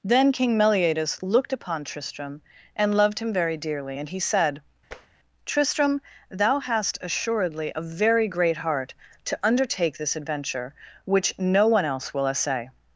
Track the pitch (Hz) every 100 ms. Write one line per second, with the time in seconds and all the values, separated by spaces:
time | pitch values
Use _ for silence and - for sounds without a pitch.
0 | 190 247 269 262 254 220 214 202 170 156
1 | 156 - 185 233 - 254 - 160 147 151
2 | - - 143 147 _ - - - 208 208
3 | 208 208 226 196 165 160 156 147 135 135
4 | 147 185 - 202 156 143 _ _ _ -
5 | _ _ _ _ - - 285 - 285 285
6 | - - _ 185 208 277 262 226 196 -
7 | 175 - - 226 180 156 156 - 165 165
8 | 214 226 220 165 170 156 160 143 131 -
9 | - - - - 214 247 262 - 170 -
10 | 151 156 147 147 143 131 127 - - -
11 | - 190 - - 185 190 220 220 156 131
12 | - 139 139 135 151 127 123 _ _